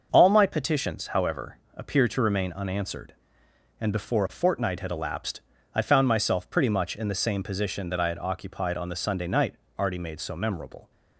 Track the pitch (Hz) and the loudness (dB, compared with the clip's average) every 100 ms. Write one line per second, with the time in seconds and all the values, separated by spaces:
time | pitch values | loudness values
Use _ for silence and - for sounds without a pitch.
0 | _ 135 185 214 196 151 - 151 92 80 | _ 8 8 8 4 2 0 -2 -2 -6
1 | - 95 87 76 57 - _ - - 143 | -2 0 0 -2 -10 -14 _ -16 0 4
2 | 123 - 110 101 92 90 98 98 95 - | 4 4 2 2 0 -4 -2 -2 -4 -8
3 | - - _ _ _ _ _ _ 110 104 | -12 -20 _ _ _ _ _ _ -2 -2
4 | - 113 98 - 180 - 110 90 87 82 | 0 0 0 0 0 2 -2 -2 -4 -4
5 | 78 78 - - _ _ _ - - 135 | -4 -6 -8 -12 _ _ _ -4 2 2
6 | 135 110 - 92 - 180 127 104 87 - | 4 2 0 -2 0 0 2 2 -2 -4
7 | 107 98 117 101 95 95 101 - 90 87 | -4 -2 -2 -2 -4 -4 -4 -4 -4 -2
8 | 85 85 92 92 - - 90 87 87 87 | -2 -2 -4 -4 -8 -4 -4 -2 -4 -4
9 | - 92 87 120 123 - _ - 98 90 | -2 -2 0 0 0 -4 _ -4 -2 -2
10 | 85 78 - 82 110 87 71 50 - _ | -8 -8 -8 -4 -4 -4 -8 -14 -20 _
11 | _ | _